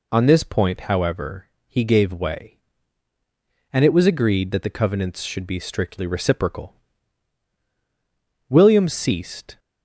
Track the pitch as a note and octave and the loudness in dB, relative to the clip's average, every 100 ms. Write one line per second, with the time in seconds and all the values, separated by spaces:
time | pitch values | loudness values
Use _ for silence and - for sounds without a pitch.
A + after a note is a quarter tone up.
0 | _ A2+ B2+ D#3+ - - F#2+ F2+ - F#2+ | _ 0 4 2 2 -2 -2 -2 -4 -2
1 | F2 E2+ C#2+ F#2 _ _ _ B2+ A2+ A2 | -2 -4 -10 -12 _ _ _ -6 2 2
2 | G2 F2 E2+ - - _ _ _ _ _ | 2 -2 -6 -6 -14 _ _ _ _ _
3 | _ _ _ _ _ _ _ C3+ D3+ E3 | _ _ _ _ _ _ _ 2 4 4
4 | F3+ D#3 A2+ F#2+ F#2+ G2 G#2 - G#2+ G2 | 2 2 0 0 -2 -4 -6 -2 -2 -2
5 | F#2+ - - - F2+ F2+ - - F#2 - | -6 -8 -10 -10 -8 -8 -6 -6 -6 -6
6 | F2+ F2+ - C3+ F2+ - - _ _ _ | -6 -4 -2 -2 -4 -6 -16 _ _ _
7 | _ _ _ _ _ _ _ _ _ _ | _ _ _ _ _ _ _ _ _ _
8 | _ _ _ _ _ C3+ G3+ G#3+ F3+ - | _ _ _ _ _ 6 6 6 2 -2
9 | - F2 - - - - _ _ | -4 -4 -6 -18 -20 -20 _ _